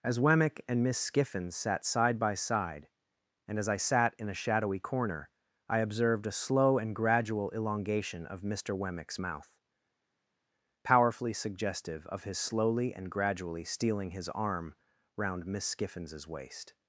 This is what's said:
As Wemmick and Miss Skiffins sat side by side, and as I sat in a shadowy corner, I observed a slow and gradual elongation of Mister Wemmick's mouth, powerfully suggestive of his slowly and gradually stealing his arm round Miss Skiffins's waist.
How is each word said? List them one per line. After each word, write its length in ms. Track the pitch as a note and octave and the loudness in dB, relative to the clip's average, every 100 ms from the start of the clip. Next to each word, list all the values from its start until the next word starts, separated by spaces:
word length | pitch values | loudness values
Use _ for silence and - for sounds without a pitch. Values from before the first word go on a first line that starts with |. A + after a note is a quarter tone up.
As 140 | A#2+ A#2+ | 0 4
Wemmick 440 | C#3+ D#3+ D#3 - - | 6 6 4 0 -2
and 140 | A#2+ | 2
Miss 160 | B2 B2 | 2 0
Skiffins 560 | - C#3 C#3 F#2+ F2 | 0 2 2 -2 -6
sat 320 | - A2+ G2 | -4 -2 0
side 320 | - B2 A#2+ A#2 | 0 4 4 4
by 160 | G#2+ | 2
side, 540 | G2+ - A2+ F2 D2+ - _ _ _ _ _ - | 0 0 0 0 -4 -14 _ _ _ _ _ -4
and 120 | G#2+ | -2
as 100 | G#2 | 0
I 80 | G2+ | 0
sat 380 | - B2+ A#2 - | 2 4 4 2
in 120 | G#2+ | -6
a 120 | F#2 | -4
shadowy 380 | - A2 G#2+ G2 | 0 2 2 -2
corner, 500 | - C3 A2+ D#2 C#2+ _ _ _ - | -2 -2 -2 -4 -8 _ _ _ -2
I 80 | A2+ | 0
observed 480 | A2 G#2+ A#2 A2+ | 0 2 2 2
a 60 | G#2+ | -2
slow 480 | - - C3+ C3+ C3 | -6 0 4 4 4
and 160 | A2 | 0
gradual 560 | G#2+ A2+ A#2 A2 G#2+ G2+ | 0 4 4 2 -2 -2
elongation 720 | A2 A2 G#2 G2+ G#2+ - E2+ | -2 -2 -2 0 -2 -2 -8
of 180 | E2 F#2 | -10 -6
Mister 300 | G2+ G#2 - | -4 -4 -4
Wemmick's 480 | G2 F#2+ F2 D#2 - | -2 -2 -4 -8 -6
mouth, 400 | F#2 D2+ - _ _ _ _ _ _ _ _ _ _ _ _ _ | -6 -6 -12 _ _ _ _ _ _ _ _ _ _ _ _ _
powerfully 480 | - B2+ A#2+ - A#2+ | 6 6 6 2 -4
suggestive 760 | G#2 G#2+ F#2 G#2 - - D#2+ D#2+ | -4 -6 -2 -4 -4 -8 -8 -8
of 160 | G2+ | -8
his 140 | G2+ F#2 | -6 -6
slowly 540 | - A2 A2+ A#2 B2 | -2 2 2 2 -2
and 180 | - F#2 | -4 -6
gradually 540 | G2 G2+ F#2+ F2 E2 | 0 0 0 -4 -6
stealing 460 | E2 - A#2 G#2 F#2 | -8 -2 0 0 -4
his 180 | F#2 E2+ | -6 -8
arm 480 | - G#2+ F2+ E2 - _ _ _ - | -4 -2 -2 -6 -12 _ _ _ -4
round 300 | G2+ F2+ F2 | -2 -2 -4
Miss 180 | G2+ | -4
Skiffins's 640 | - - G2+ F2+ D#2+ D#2 D#2 | -4 -4 -6 -6 -10 -10 -10
waist. 460 | D#2 C2 - - _ | -10 -10 -16 -18 _